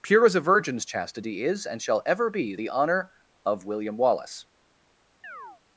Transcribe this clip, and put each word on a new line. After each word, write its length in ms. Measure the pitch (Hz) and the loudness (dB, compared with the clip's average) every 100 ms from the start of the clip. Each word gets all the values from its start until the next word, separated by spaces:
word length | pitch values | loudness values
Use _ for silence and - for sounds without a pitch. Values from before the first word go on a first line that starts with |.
Pure 220 | - 208 | 6 6
as 100 | 233 | 6
a 40 | 180 | 4
virgin's 440 | 151 202 156 120 | 4 2 2 -6
chastity 600 | - 104 87 - 110 95 | -6 -6 -6 -8 -8 -4
is, 220 | 135 202 | -4 -4
and 160 | - 117 | -6 -6
shall 200 | - 110 | 0 0
ever 240 | 139 190 233 | 2 0 0
be, 260 | 208 117 | -2 -4
the 160 | 98 110 | -4 -4
honor 420 | 123 151 185 185 _ _ _ | 0 0 0 -4 _ _ _
of 200 | 98 104 | -4 -2
William 320 | 95 107 107 107 | -4 -6 -6 2
Wallace." 480 | 127 95 - - - _ _ _ _ _ _ _ 1077 1077 932 719 _ | 2 2 -2 -16 -20 _ _ _ _ _ _ _ -18 -18 -18 -20 _